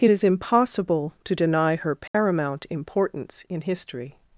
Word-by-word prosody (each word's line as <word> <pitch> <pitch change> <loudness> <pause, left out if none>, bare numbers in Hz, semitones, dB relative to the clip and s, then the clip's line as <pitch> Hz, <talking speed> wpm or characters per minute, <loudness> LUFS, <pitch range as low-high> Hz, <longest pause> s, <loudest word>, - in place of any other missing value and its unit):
It 230 -3 +8
is 205 -1 +4
impossible 190 -6 +2
to 190 - -1
deny 160 -2 +3
her 155 -3 -3
paramount 160 -10 -1
importance 170 +5 -4
in 170 -3 -6
history. 145 -8 -6
170 Hz, 135 wpm, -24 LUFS, 155-195 Hz, -, It